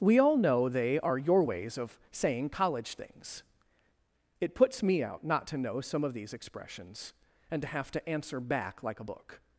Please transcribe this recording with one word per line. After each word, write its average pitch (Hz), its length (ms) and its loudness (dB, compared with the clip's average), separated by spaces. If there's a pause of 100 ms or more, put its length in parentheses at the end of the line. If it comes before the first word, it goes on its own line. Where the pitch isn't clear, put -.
We 214 180 8
all 294 160 6
know 131 320 4
they 127 320 2
are 131 180 0
your 170 260 4
ways 110 360 -2
of 120 220 -8 (100)
saying 139 400 -2
college 151 460 -2
things. - 480 -16 (960)
It 170 160 -4
puts 254 260 4
me 185 220 2
out 101 220 -8
not 156 240 0
to 151 100 -6
know 123 240 -4
some 147 220 -4
of 139 100 -2
these 107 200 -8
expressions, - 800 -14 (360)
and 151 140 -4
to 139 40 -8
have 143 240 -6
to - 160 -4
answer 151 320 -4
back 120 440 -4
like 110 160 -6
a 117 40 -10
book." - 400 -12 (180)